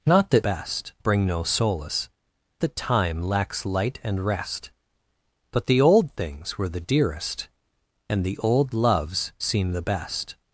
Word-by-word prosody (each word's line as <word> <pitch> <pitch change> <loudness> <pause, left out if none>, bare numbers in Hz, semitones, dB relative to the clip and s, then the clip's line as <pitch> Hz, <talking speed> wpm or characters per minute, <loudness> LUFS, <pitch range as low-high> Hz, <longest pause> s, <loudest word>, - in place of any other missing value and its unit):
Not 190 +4 +6
that 115 -4 +5
best 95 -7 -4
bring 100 -2 +2
no 85 -2 -1
solace, 95 -8 0 0.5
that - - -1
time 85 0 0
lacks 100 +2 -2
light 95 +6 -2
and 100 -4 -3
rest; 100 -3 -3 0.8
But - - -1
the 130 0 +5
old 165 +2 +7
things 75 +4 -7
were 95 -2 -1
the 90 +1 -7
dearest 140 - -1 0.6
and 100 -3 0
the 95 +2 -3
old 125 +3 +2
loves 100 -7 +1
seem 95 -3 0
the 90 0 -3
best. - - -4
100 Hz, 150 wpm, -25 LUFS, 90-120 Hz, 0.8 s, old